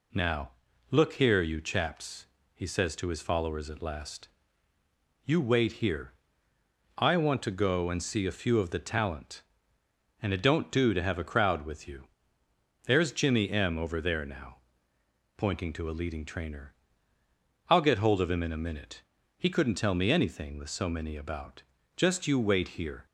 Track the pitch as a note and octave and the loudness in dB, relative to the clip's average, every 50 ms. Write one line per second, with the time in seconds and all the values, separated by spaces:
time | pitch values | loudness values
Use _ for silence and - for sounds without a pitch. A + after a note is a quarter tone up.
0 | _ _ - G2 F2+ E2+ D#2 D2 C#2 - _ _ _ _ _ _ _ _ B2+ C#3+ | _ _ -2 0 0 0 0 -2 -6 -10 _ _ _ _ _ _ _ _ 4 4
1 | D#3 D3+ - - C#3 A#2+ G#2+ F#2+ F2 D#2+ D#2+ D#2 - - - G2+ E2 D2+ D2 - | 4 4 4 2 4 6 6 4 4 2 -2 -4 -6 -2 -2 0 -2 -2 -6 -10
2 | - - - - - _ _ _ _ _ _ _ F#2+ F2 - - F#2+ E2 - - | -14 -14 -14 -16 -18 _ _ _ _ _ _ _ -8 -4 0 0 0 0 0 -4
3 | - F2 E2 D#2 - - F2 E2+ E2 D#2+ D#2 D2+ D2 D2+ D2+ D2+ E2 D#2+ D2+ D2 | -4 -4 -4 -4 -2 -2 -2 0 0 -2 -4 -6 -8 -10 -10 -8 -8 -8 -8 -8
4 | D2+ - - - - _ _ _ _ _ _ _ _ _ _ _ _ _ _ _ | -10 -14 -16 -16 -20 _ _ _ _ _ _ _ _ _ _ _ _ _ _ _
5 | _ _ _ _ _ - D3+ F3 C#3 A2 A#2+ A#2+ A#2 G#2 - - A#2+ G2+ D#2+ C#2 | _ _ _ _ _ 0 0 2 4 4 4 4 4 2 0 0 0 0 0 -2
6 | B1+ - _ _ _ _ _ _ _ _ _ _ _ _ _ _ _ _ _ - | -6 -14 _ _ _ _ _ _ _ _ _ _ _ _ _ _ _ _ _ 0
7 | A#2+ C#3 F3 F3 D3+ D3+ C#3 A#2+ - A2+ F#2+ F#2+ G#2 F#2+ F2+ F2+ F2 F2 F2 F2 | 2 2 4 4 2 2 0 0 -2 -4 0 0 2 2 2 2 0 0 -2 -2
8 | E2+ - - A2 F#2+ F2+ - - - B2 A#2 A2 F#2+ F2 - F2+ - - - A2+ | -4 -2 -2 -2 -2 -2 -4 -2 0 2 2 2 2 0 -4 -6 -6 -4 -2 -2
9 | A2 G2 D#2+ C#2+ - _ - - _ _ _ _ _ _ _ _ _ _ _ _ | -2 -2 -4 -6 -12 _ -18 -18 _ _ _ _ _ _ _ _ _ _ _ _
10 | _ _ _ _ - G2+ F#2+ F#2 F#2 C3 D3+ E3 - - - C3 C3 A#2 G2 F2+ | _ _ _ _ -4 -2 -2 2 4 4 4 4 0 -2 0 2 4 4 2 2
11 | E2 F#2+ F2+ F2+ E2 - - A#2 G#2+ G2 F2 D#2 D2 D#2 D2 - - - C#2 C2+ | 0 -2 -2 -2 -6 0 2 2 4 4 2 0 -4 -10 -12 -12 -12 -16 -16 -16
12 | C2+ _ _ _ _ _ _ _ _ _ _ _ _ _ _ _ _ - B2 D#3 | -18 _ _ _ _ _ _ _ _ _ _ _ _ _ _ _ _ 2 2 2
13 | F3 C#3+ - - - C#3+ B2 A2+ G2+ - G2+ G#2 G2 F2+ E2 D#2+ E2 D#2+ E2+ E2 | 2 0 0 0 2 4 4 4 2 2 0 0 0 2 0 -2 -4 -2 -4 -2
14 | D2+ F2+ E2 D#2 D2 C#2 C#2 C2+ C#2 C2+ C2+ _ _ _ _ _ _ _ _ _ | 0 0 -2 -2 -4 -8 -10 -14 -14 -16 -18 _ _ _ _ _ _ _ _ _
15 | _ _ _ _ _ _ _ - A2 G2+ F2+ - F#2 E2 D#2 - E2+ D#2+ E2 D#2+ | _ _ _ _ _ _ _ -2 0 0 0 0 -4 -8 -6 -6 -6 -6 -4 -4
16 | F2 E2+ E2 D#2 D2 - - F2+ E2 D#2 D2 C#2+ C#2 C#2+ _ _ _ _ _ _ | -4 -4 -4 -8 -10 -8 -8 -8 -8 -8 -10 -12 -14 -18 _ _ _ _ _ _
17 | _ _ _ _ _ _ _ _ _ _ _ _ _ - E3 F3+ D3+ D3 B2 F#2+ | _ _ _ _ _ _ _ _ _ _ _ _ _ 4 4 6 6 4 4 6
18 | G#2+ A2 G#2 F#2 F#2 E2 F2+ E2+ E2+ E2 D#2+ D#2 D#2+ E2+ D#2+ D2 - - - - | 6 4 6 4 4 2 2 0 0 -2 -2 -4 -4 -4 -6 -8 -10 -16 -20 -20
19 | _ _ _ _ _ _ _ _ - F3+ F#3 F#3 D#3 B2 F#2+ - - G#2 F#2 F2+ | _ _ _ _ _ _ _ _ -2 0 2 2 2 2 0 0 0 0 2 2
20 | F#2 G#2 D3+ F3+ B2+ - - - D#2 C#2+ D2 C#2+ C#2+ D2 - - G2 F2 E2 E2 | 2 4 4 2 2 0 -2 -8 -10 -10 -10 -10 -10 -10 -6 -4 -2 -2 -2 -4
21 | D#2 D#2 D2+ D2 C#2+ D#2 D#2 D2 C2 - - - _ _ _ _ _ _ _ - | -6 -6 -8 -8 -8 -8 -8 -8 -10 -14 -16 -20 _ _ _ _ _ _ _ 0
22 | E3+ F#3 F3+ F#3 - D3 C#3 C3 A2+ G2+ G2+ F#2 E2+ - - - F2 D2+ C2+ - | 2 2 2 0 -2 0 0 2 4 4 4 2 2 -2 -4 -8 -8 -8 -8 -12
23 | - _ | -16 _